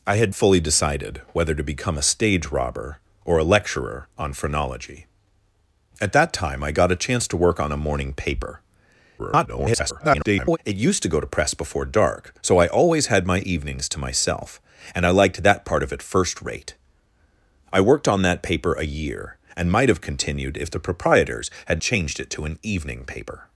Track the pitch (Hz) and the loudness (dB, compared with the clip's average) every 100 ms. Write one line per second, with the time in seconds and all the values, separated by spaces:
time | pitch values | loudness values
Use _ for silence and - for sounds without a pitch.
0 | - 101 107 - 101 92 78 - 76 73 | 0 2 2 2 4 4 4 0 0 -2
1 | 53 60 - 85 82 73 71 71 - 73 | -6 -12 -6 -2 0 -2 -4 -6 -4 -2
2 | - - 110 92 71 71 62 50 64 73 | -2 0 2 2 0 -2 -2 -6 -12 -14
3 | _ _ - 82 80 104 - 76 55 62 | _ _ 0 2 4 4 2 -6 -6 -10
4 | - - 76 67 76 73 67 64 - 69 | -14 -10 -8 -6 -4 -2 -4 -6 -14 -18
5 | - _ _ _ _ _ _ _ _ - | -20 _ _ _ _ _ _ _ _ -6
6 | 104 143 165 - 80 67 73 78 90 87 | 2 2 2 -2 -6 -4 -2 2 2 2
7 | - 123 - 85 87 82 73 73 76 73 | -2 -2 -2 2 2 2 -2 -2 -2 -2
8 | 67 67 - 71 - - _ _ _ _ | -4 -6 -4 -4 -8 -12 _ _ _ _
9 | _ _ - 147 120 - - 113 - - | _ _ 0 0 0 -2 0 0 -2 -2
10 | - 143 - 202 - 165 - 95 139 202 | 0 2 2 2 2 -2 -2 0 0 0
11 | 98 78 65 - 73 - 80 71 67 107 | 0 -2 0 -2 -2 -4 -6 -4 0 2
12 | 80 - - _ - 90 87 110 170 160 | 2 0 -12 _ 2 6 6 6 4 4
13 | - 98 90 90 95 82 73 67 - - | 4 2 4 0 0 -4 -4 -8 -6 -6
14 | 65 67 - - - - _ _ - 92 | -4 -2 -2 -4 -8 -18 _ _ -10 0
15 | 87 95 98 - 95 101 - 78 67 - | 4 6 4 4 2 2 0 -2 -2 -6
16 | - 95 90 - 62 55 - - _ _ | -2 0 0 -4 -8 -10 -14 -20 _ _
17 | _ _ _ _ _ _ _ 95 98 147 | _ _ _ _ _ _ _ 2 4 4
18 | - 101 92 87 - 87 87 78 78 73 | 4 2 2 0 -2 -2 0 -2 -4 -6
19 | 73 50 - - _ - 87 104 131 87 | -6 -8 -12 -18 _ -4 0 4 4 2
20 | - 69 - 71 67 73 - - - 80 | -2 -4 -4 -4 -6 -6 -6 -6 -6 -2
21 | 165 131 71 58 - - - 82 - 117 | 4 4 4 -4 -10 -14 -4 -2 0 -2
22 | 73 - 67 - 76 80 110 95 71 58 | -2 -6 -8 -8 -8 -8 -6 -6 -6 -12
23 | 62 - - - - | -12 -12 -12 -16 -20